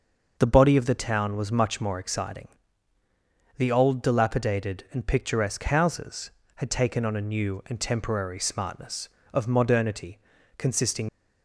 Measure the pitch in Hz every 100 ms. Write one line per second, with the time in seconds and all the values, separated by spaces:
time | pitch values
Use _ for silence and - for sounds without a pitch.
0 | _ _ _ _ 120 131 139 139 120 -
1 | - 107 104 104 104 117 110 - 104 90
2 | - - 98 98 - _ _ _ _ _
3 | _ _ _ _ _ - 127 120 135 131
4 | 131 120 110 127 110 101 98 95 - 127
5 | - 131 - 113 101 - - 147 170 -
6 | - - - _ _ - 127 - 123 123
7 | 113 107 104 107 101 95 - 113 - 120
8 | 110 107 95 92 - - 92 - - -
9 | - _ _ - 110 123 123 120 110 101
10 | 87 - _ _ _ - 135 - 127 -
11 | 110 _ _ _